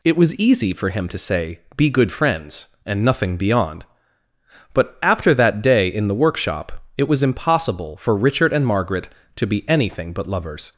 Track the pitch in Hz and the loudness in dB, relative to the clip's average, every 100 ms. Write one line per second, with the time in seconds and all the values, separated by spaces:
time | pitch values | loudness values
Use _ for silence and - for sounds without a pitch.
0 | 165 160 165 - 220 254 101 90 95 95 | 2 4 2 4 2 2 0 -2 -4 -2
1 | 90 95 - 92 82 85 _ - 147 131 | -4 -6 -2 -2 -2 -10 _ 0 2 4
2 | 104 - 151 82 76 - - _ - 101 | 2 2 -2 -2 -8 -12 -12 _ -6 0
3 | 120 127 92 87 98 120 80 80 - _ | 0 0 -2 -2 0 0 0 -6 -18 _
4 | _ _ _ _ _ - _ - - - | _ _ _ _ _ -20 _ 0 0 -2
5 | 175 214 180 127 117 104 123 120 92 107 | 0 2 4 4 2 2 2 4 2 0
6 | 104 101 156 - - 78 - - - - | -2 2 0 0 -6 -6 -8 -12 -10 -4
7 | 139 143 135 131 - 165 - 90 78 76 | 0 2 2 0 0 0 0 -6 -8 -6
8 | - 101 131 - 165 147 127 101 92 92 | 0 2 2 2 0 2 0 0 -2 -4
9 | - - _ - 101 107 - 160 104 - | -6 -20 _ -6 -2 -2 0 0 0 -4
10 | 85 90 87 95 78 76 - | -8 -8 -6 -6 -6 -10 -12